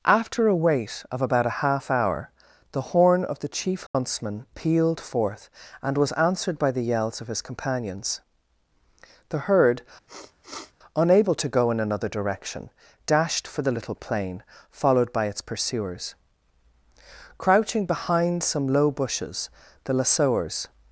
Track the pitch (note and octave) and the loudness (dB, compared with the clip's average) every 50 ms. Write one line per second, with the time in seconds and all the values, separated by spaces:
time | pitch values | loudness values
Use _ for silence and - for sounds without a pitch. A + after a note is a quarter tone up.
0 | _ - G3 A3 A3+ - - - A3+ A3 G3 E3 D#3+ E3+ D3+ B2+ A2 - - - | _ 4 4 4 2 -2 -2 2 2 4 4 4 4 2 2 2 0 -4 -10 -14
1 | - - C3 B2 C3 A#2+ B2+ A#2+ A#2+ A#2 - - - C#3+ C#3 C#3 - - C3+ B2 | -10 -8 -4 -2 0 2 2 2 2 0 -2 0 0 0 0 -2 -2 0 0 2
2 | A2+ G2 D#2+ C#2 - - _ _ _ _ _ _ _ _ - C#3+ B2+ - - F3 | 2 2 0 -2 -6 -12 _ _ _ _ _ _ _ _ -6 -6 -6 0 4 6
3 | F3+ F3+ F3+ F3+ F#3 - C#3+ - - C#3 - - - F#3 F#3+ - - - - C3+ | 6 6 6 4 2 -4 -4 -6 -6 -8 -6 -6 -4 -4 -4 -6 -8 -4 -4 -2
4 | D#3 - - - A#2+ G#2+ G#2 G#2+ C3 _ _ - - D#3+ D#3+ E3 E3 E3 E3 - | -2 -2 -6 -6 -6 -6 -8 -8 -12 _ _ -6 -2 0 2 2 2 2 0 -4
5 | - - - B2 A2 G2 G#2 - - - _ - - - - - - C#3 C#3 C#3+ | -8 -6 -2 0 0 0 -2 -8 -18 -20 _ -20 -20 -20 -18 -6 -4 -2 0 2
6 | C#3+ C3+ - - D#3+ F3 F#3+ - - G3 D#3+ - D3+ C3+ B2 B2+ A#2+ A#2 A#2+ A2+ | 0 0 2 0 0 0 0 -2 -4 -6 -4 0 -2 0 0 0 -2 0 0 0
7 | A2 A2+ - - A2+ A2+ A2+ - - - B2+ - - C#3 C3 B2 A#2+ G2 F2+ G2 | -2 -2 -4 -8 -10 -8 -8 -8 -8 -10 -14 -8 -6 -4 -4 -4 -4 -6 -8 -8
8 | - - - - _ _ _ _ _ _ _ _ _ _ _ _ _ _ _ _ | -6 -8 -8 -8 _ _ _ _ _ _ _ _ _ _ _ _ _ _ _ _
9 | - _ - _ _ _ - D3 - - G3 F#3 D3 A#2+ B2 B2+ - _ - - | -20 _ -20 _ _ _ -8 -6 0 2 4 6 6 6 4 2 -6 _ -20 -20
10 | _ _ - - - - _ _ _ - - - - _ _ _ - - _ D3+ | _ _ -20 -20 -20 -20 _ _ _ -16 -16 -16 -16 _ _ _ -20 -6 _ 0
11 | E3 F3 F3+ G3+ G#3+ G3 E3 - - C3 - B2+ B2 A#2 A#2 A2+ A2 G#2 G#2 G2+ | 4 6 6 6 6 4 0 0 -2 0 2 2 2 4 2 0 0 0 -2 -2
12 | A2 G2+ - G#2+ G2+ G2+ F#2+ - - - - - - - _ _ _ _ _ _ | -2 -4 -2 -2 -2 -2 -4 -4 -8 -12 -12 -12 -12 -14 _ _ _ _ _ _
13 | _ - D#3 D3+ E3 E3 - - - - - - C3+ C3+ A#2+ A2+ - - G2+ _ | _ 2 2 2 2 0 -4 -6 -8 -6 -6 -2 -2 -2 -2 -2 -6 -8 -10 _
14 | - - A#2 G#2 G2 F#2 F2+ G2 - _ - - _ _ _ - - C#3 C3 B2 | -6 -4 -4 -4 -2 -4 -8 -10 -14 _ -20 -20 _ _ _ 0 2 4 4 4
15 | B2 A2+ - A2+ G#2+ G#2 G2 - - - A#2 - - - - A#2 G#2 F#2 F2 - | 2 2 0 -2 -2 -2 -4 -8 -10 -8 -8 -6 -6 -4 -4 -4 -4 -4 -6 -8
16 | - - - _ _ _ _ _ _ _ _ _ _ _ _ _ _ _ _ _ | -12 -14 -16 _ _ _ _ _ _ _ _ _ _ _ _ _ _ _ _ _
17 | - - - - - - - _ - F#3+ F#3 G#3+ G#3+ - - A3 G3 E3+ E3+ - | -20 -20 -20 -20 -20 -20 -16 _ 4 4 4 4 4 2 -2 -2 0 0 -2 -4
18 | - - F3 E3+ E3+ F3 F3 F3 E3+ - - D3+ C#3 C3 C3 C#3+ D3 D3+ C#3 - | 0 0 2 2 2 2 0 -2 -2 -2 -2 -2 0 2 4 4 4 2 2 0
19 | C3+ A#2+ - - - - F2+ - - - _ - - - _ _ _ - C3 C3 | -4 -4 -4 -6 -6 -8 -8 -10 -10 -10 _ -20 -20 -20 _ _ _ -2 -2 0
20 | B2+ - - - D3 C3+ A#2+ G2+ E2+ D#2 - - - - _ _ _ _ | 0 0 2 2 2 2 2 0 -2 -4 -6 -10 -10 -12 _ _ _ _